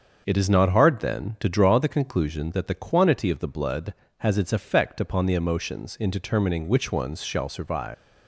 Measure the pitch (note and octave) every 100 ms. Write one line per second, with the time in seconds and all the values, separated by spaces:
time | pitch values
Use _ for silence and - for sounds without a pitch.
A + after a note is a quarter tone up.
0 | _ _ - G2 F#2+ G2 F#2 G2 D#3 A#2+
1 | B1+ A1 D#2 A2 G2 G2+ F#2+ A#2 C#3+ D3+
2 | C3 F2+ D2+ D#2 D#2 F#2+ - F#2 - E3+
3 | F#3 - G2 D#2+ D2+ D2+ C#2+ C#2 F#2 -
4 | _ _ A2+ G2+ F#2 G#2+ - D#3+ - -
5 | G2+ F#2+ F#2 F2+ E2+ E2 - G#1 A1 -
6 | G#2 F#2+ - A2 F#2+ E2+ D#2+ B2 - D#2+
7 | C2 D#2 - D#2+ C2+ - D#2+ D#2 A1 A1
8 | _ _